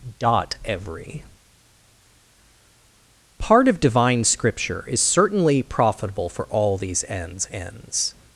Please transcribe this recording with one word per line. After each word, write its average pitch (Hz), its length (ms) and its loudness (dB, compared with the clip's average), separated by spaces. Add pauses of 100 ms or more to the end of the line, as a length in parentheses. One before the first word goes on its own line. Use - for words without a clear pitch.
(180)
Dot 117 360 0 (100)
Every 90 600 -8 (2000)
part 254 300 4
of 214 120 2
divine 123 440 4
scripture - 640 -2
is 117 140 -2
certainly 175 640 2
profitable 104 680 0
for - 180 -8
all 104 300 0
these 92 300 -4
ends 90 440 -8
ends. - 640 -6 (200)